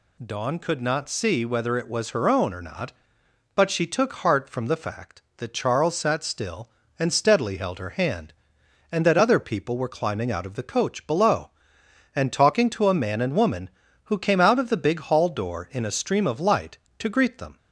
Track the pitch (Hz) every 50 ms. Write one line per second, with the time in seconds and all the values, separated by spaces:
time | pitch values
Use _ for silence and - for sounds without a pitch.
0 | _ _ _ _ 131 104 110 104 107 127 160 170 - - 165 131 120 123 127 143
1 | - - - - - 220 185 123 117 117 120 117 113 120 120 123 113 - 113 117
2 | 113 - - 117 127 196 269 269 190 117 92 90 87 82 85 - 120 - _ _
3 | _ _ _ _ _ _ _ _ _ _ _ - 196 196 - - 175 165 - -
4 | 269 262 - - - 180 151 135 135 - - 123 113 120 160 160 - - - -
5 | 92 _ - - _ _ _ - 120 113 - - - 127 123 135 156 170 165 -
6 | - 151 156 160 - - - - 113 90 85 90 113 _ _ _ _ _ _ -
7 | 165 170 - - - 220 214 175 127 101 98 85 98 90 92 95 92 90 - -
8 | 185 156 101 85 80 - _ _ _ _ _ _ _ _ _ _ _ _ - 165
9 | 165 170 160 175 214 233 220 147 - - 113 101 - - 120 123 127 123 - -
10 | 123 104 104 104 117 127 107 87 90 95 101 - - - - 254 208 127 - -
11 | _ - 151 175 214 226 156 87 71 - _ _ _ _ _ _ _ _ _ _
12 | _ _ _ 147 135 131 - - 143 147 143 - 240 233 - - 214 196 190 165
13 | 117 104 107 110 123 131 139 190 233 180 110 87 92 - _ _ _ _ _ _
14 | _ - 214 202 - - 202 185 175 196 240 262 254 233 240 170 127 147 170 160
15 | 139 - 160 151 170 175 143 123 98 87 85 85 90 _ - 131 117 104 - -
16 | - - 190 208 202 147 117 117 165 202 190 107 80 80 - _ _ _ _ _
17 | - 220 208 262 262 247 - - 85 73 - _ _ _